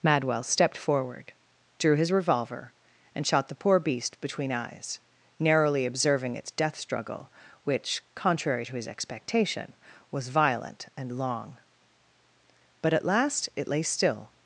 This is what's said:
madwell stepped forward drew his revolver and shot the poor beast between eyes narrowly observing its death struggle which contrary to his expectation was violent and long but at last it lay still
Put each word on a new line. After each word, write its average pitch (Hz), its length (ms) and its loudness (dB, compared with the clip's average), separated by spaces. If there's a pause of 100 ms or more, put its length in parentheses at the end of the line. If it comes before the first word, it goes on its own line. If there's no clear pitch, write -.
madwell 135 400 2
stepped - 340 2
forward 127 560 -2 (440)
drew 151 180 4
his 165 160 0
revolver 127 640 0 (400)
and - 140 -4
shot 139 220 2
the 147 60 -10
poor 196 240 4
beast 131 420 -4
between 139 300 -4
eyes - 480 -8 (400)
narrowly 156 460 4
observing 127 500 0
its - 160 -12
death 156 260 -2
struggle - 520 -8 (340)
which - 380 -2 (140)
contrary 147 500 0
to 127 100 -12
his 117 120 -6
expectation - 880 -4 (360)
was 131 200 -6
violent 131 580 0 (100)
and 127 200 -8
long 123 400 -6 (1200)
but 160 120 2
at 156 120 0
last 233 500 0
it - 120 -4
lay 151 140 -2
still 113 500 -2 (140)